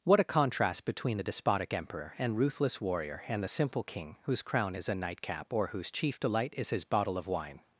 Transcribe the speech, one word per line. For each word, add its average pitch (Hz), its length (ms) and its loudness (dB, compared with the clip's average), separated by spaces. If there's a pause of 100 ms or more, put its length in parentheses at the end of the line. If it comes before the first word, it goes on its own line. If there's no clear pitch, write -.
What 196 160 8
a 196 40 4
contrast 120 600 2
between 117 340 -2
the 98 60 -2
despotic 98 500 0
emperor 82 440 -6
and 120 200 0
ruthless 139 420 2
warrior, 85 480 -2
and 104 160 -2
the 95 60 0
simple 131 360 0
king 80 420 -10
whose 131 180 0
crown 101 320 0
is 92 140 -4
a 110 40 0
nightcap 92 640 -4
or 104 140 2
whose 92 220 -6
chief - 300 -2
delight 117 380 0
is 123 100 -4
his 101 160 -2
bottle 101 320 0
of 92 120 -4
wine! 78 340 -4 (180)